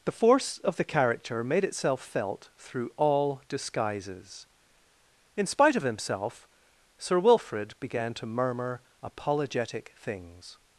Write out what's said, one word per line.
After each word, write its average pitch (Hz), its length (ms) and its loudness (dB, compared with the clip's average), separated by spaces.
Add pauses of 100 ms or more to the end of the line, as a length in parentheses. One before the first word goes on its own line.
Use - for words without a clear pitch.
The 170 60 0
force 240 520 4
of 190 140 0
the 165 60 -2
character 120 600 0
made 156 200 0
itself 147 380 -2
felt - 560 -6
through - 400 -6
all 143 500 2
disguises. 101 1000 -6 (920)
In 202 80 2
spite 277 300 6
of 208 80 0
himself, 110 640 -4 (500)
Sir - 220 0
Wilfrid 175 600 4
began 117 360 -4
to - 100 -10
murmur 123 560 -2 (220)
apologetic 127 960 -4
things. 87 580 -12 (220)